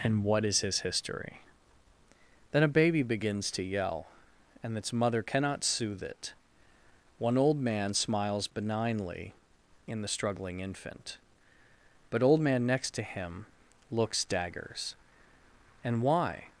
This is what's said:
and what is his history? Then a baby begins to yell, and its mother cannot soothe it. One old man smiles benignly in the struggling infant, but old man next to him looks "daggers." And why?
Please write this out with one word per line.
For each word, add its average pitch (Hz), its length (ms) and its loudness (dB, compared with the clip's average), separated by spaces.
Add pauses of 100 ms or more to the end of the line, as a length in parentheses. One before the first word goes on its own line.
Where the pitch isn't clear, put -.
and 110 200 4
what 107 220 4
is 101 160 2
his 98 180 0
history? - 600 -6 (1080)
Then 147 120 6
a 156 40 6
baby 160 360 4
begins 104 480 0
to 98 120 -4
yell, 92 440 -2 (560)
and 113 140 -4
its - 140 -6
mother 117 300 2
cannot 143 420 0
soothe 104 400 -2
it. - 300 -12 (840)
One 120 200 2
old 143 240 4
man 104 320 0
smiles 104 540 0
benignly 107 880 -4 (520)
in 110 140 -6
the 101 60 -6
struggling 92 520 -4
infant, - 580 -10 (920)
but 120 140 2
old 151 180 6
man 131 240 4
next 127 300 0
to 123 60 -4
him 92 440 -8 (460)
looks 113 320 0
"daggers." - 720 -4 (880)
And 120 180 2
why? 139 440 0 (160)